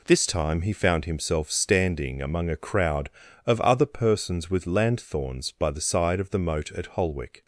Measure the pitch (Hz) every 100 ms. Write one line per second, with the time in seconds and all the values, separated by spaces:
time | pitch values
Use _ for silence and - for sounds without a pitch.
0 | - 175 - 87 78 82 95 104 92 85
1 | 87 78 - 82 76 - - 95 92 78
2 | 67 67 69 85 85 78 - 104 85 71
3 | 71 - - - - 117 - 127 143 -
4 | 113 107 - 87 82 92 87 95 113 120
5 | - 76 65 64 - _ 78 76 - 92
6 | 85 92 95 98 85 78 - - 85 -
7 | 87 69 62 -